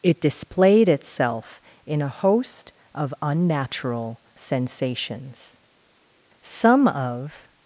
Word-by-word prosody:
It 170 -2 +2
displayed 190 +7 +4
itself 125 -6 -2 0.2
in 150 0 -3
a 140 -2 -5
host 215 +6 -1 0.2
of 150 -2 -5
unnatural 135 -7 -2 0.2
sensations. 125 -2 -6 0.8
Some 250 +3 +4
of 130 - -6
145 Hz, 85 wpm, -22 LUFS, 125-175 Hz, 0.8 s, displayed